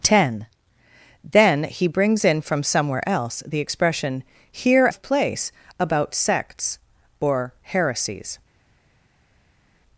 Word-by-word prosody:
Ten); 130 - +4 0.8
then 190 -8 +5
he 180 +3 -2
brings 205 +5 +1
in 155 -4 +4
from 150 -1 -3
somewhere 140 +1 0
else 150 - -3
the 155 - -4
expression, 145 -3 -2 0.3
here 255 0 +4
of - - -4
place, 280 +1 -1 0.3
about 160 -5 -1
sects - - -1 0.4
or'' 130 -4 -1
heresies." 160 - -3
155 Hz, 100 wpm, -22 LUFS, 140-200 Hz, 0.8 s, then